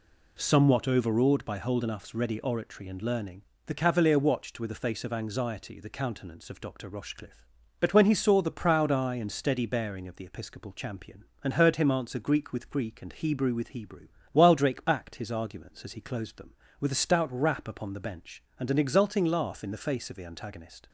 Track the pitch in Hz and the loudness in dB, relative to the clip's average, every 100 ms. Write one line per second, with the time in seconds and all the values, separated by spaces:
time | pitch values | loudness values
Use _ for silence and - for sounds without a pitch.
0 | _ _ _ - - 147 143 123 - 127 | _ _ _ -10 2 6 6 6 4 2
1 | 117 110 131 143 - 101 107 123 113 104 | 2 2 4 2 -2 -6 -2 -2 -2 -6
2 | - 113 117 110 131 117 - - 95 92 | -8 -4 -2 -2 -4 -6 -8 -12 -10 -6
3 | 110 120 101 90 _ _ - 139 170 160 | -4 -4 -6 -12 _ _ -12 0 2 4
4 | 160 147 147 127 - - 113 110 120 110 | 4 4 4 0 -4 -8 -8 -4 -4 -4
5 | 127 117 110 107 120 104 - 90 90 - | -6 -4 -4 -4 -4 -6 -12 -14 -12 -6
6 | 131 104 92 78 - 98 104 - 101 101 | -6 -6 -12 -14 -16 -12 -12 -10 -12 -10
7 | - - - - _ _ _ _ 170 208 | -12 -14 -16 -20 _ _ _ _ 6 6
8 | 202 220 214 196 160 - 180 160 151 135 | 8 4 4 4 2 0 2 2 2 2
9 | 131 123 107 - 147 123 110 117 107 95 | 0 -2 -6 -4 -2 0 0 -2 -4 -8
10 | 92 - 90 - - - 104 - 113 98 | -12 -12 -12 -10 -12 -12 -14 -10 -10 -10
11 | - - - _ 135 117 165 160 147 131 | -14 -20 -20 _ -2 6 4 6 2 2
12 | 120 123 127 151 - 123 - 147 113 - | -2 -6 2 0 0 -8 -4 -4 -4 -6
13 | 90 - 160 139 131 117 113 120 104 82 | -14 -4 -2 0 0 0 -4 -8 -12 -16
14 | - _ _ 143 175 151 139 - - 143 | -18 _ _ 6 8 8 4 2 0 0
15 | - - 110 113 110 95 - - 107 113 | -2 -10 -6 -4 -4 -8 -16 -16 -14 -12
16 | - 120 110 - - _ _ _ 143 135 | -6 -6 -6 -10 -20 _ _ _ -2 -2
17 | - 170 156 123 156 135 - - 104 98 | 2 2 2 0 0 0 -6 -8 -6 -6
18 | 95 85 - - _ _ 123 139 139 160 | -8 -10 -14 -20 _ _ -2 0 4 4
19 | 202 208 170 165 113 80 98 104 - 90 | 4 2 2 0 -2 -6 -8 -6 -4 -4
20 | - 95 85 82 104 87 80 - _ | -6 -12 -12 -10 -12 -12 -16 -20 _